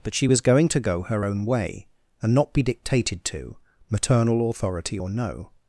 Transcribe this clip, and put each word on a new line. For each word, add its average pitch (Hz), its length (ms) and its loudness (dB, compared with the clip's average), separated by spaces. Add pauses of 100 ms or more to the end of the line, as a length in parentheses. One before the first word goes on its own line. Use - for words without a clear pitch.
But 107 120 -6
she 139 120 0
was 127 140 4
going 143 300 4
to 143 100 0
go 92 220 -2
her 104 240 -4
own 101 220 -2
way 113 420 -4 (340)
and 113 140 2
not 143 180 2
be 143 100 2
dictated 120 640 -2
to, - 320 -8 (320)
maternal 117 600 2
authority 95 500 -6
or 92 120 -8
no. 98 420 -8 (180)